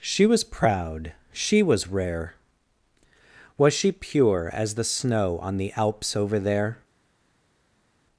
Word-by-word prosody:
She 195 - +4
was 225 0 +4
proud, 80 - -2 0.2
she 210 0 +3
was 100 - +2
rare. 90 -3 -5 1.2
Was 145 0 +5
she 195 +6 +2
pure 105 - +1
as 110 0 -3
the 115 -1 -3
snow 110 - 0
on 95 +1 -5
the 95 +1 -5
Alps 105 -1 -1
over 105 +1 0
there? 105 +3 -2
105 Hz, 125 wpm, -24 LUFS, 95-115 Hz, 1.2 s, Was